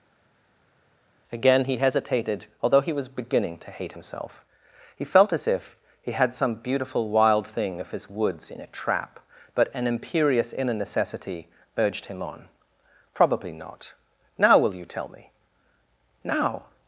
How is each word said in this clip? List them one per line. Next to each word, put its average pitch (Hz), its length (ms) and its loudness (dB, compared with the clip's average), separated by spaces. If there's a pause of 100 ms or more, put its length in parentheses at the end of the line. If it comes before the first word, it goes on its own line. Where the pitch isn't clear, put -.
(1300)
Again 131 320 4
he 127 160 0
hesitated, 123 680 0 (160)
although 135 180 6
he 139 120 -4
was 139 160 -4
beginning 110 500 -2
to - 120 -16
hate 92 240 -8
himself; - 520 -12 (540)
he 143 60 -6
felt 190 280 6
as - 140 -2
if 95 320 -2 (240)
he 117 120 -6
had 123 200 2
some 120 220 0
beautiful 123 540 -4
wild 107 360 4
thing 95 340 -4
of 92 120 -10
his - 180 -10
woods 101 400 -2
in - 100 -14
a 85 60 -12
trap, - 540 -6 (340)
but 117 180 2
an 123 140 -4
imperious 120 680 0
inner 127 220 -2
necessity 98 760 -4 (300)
urged 104 280 0
him 95 180 -8
on. 78 260 -10 (680)
"Probably 127 380 2
not. - 440 -16 (420)
Now 208 220 6
will 113 140 2
you 90 120 -10
tell - 240 -8
me?" - 220 -20 (920)
"Now?" 143 440 -2 (220)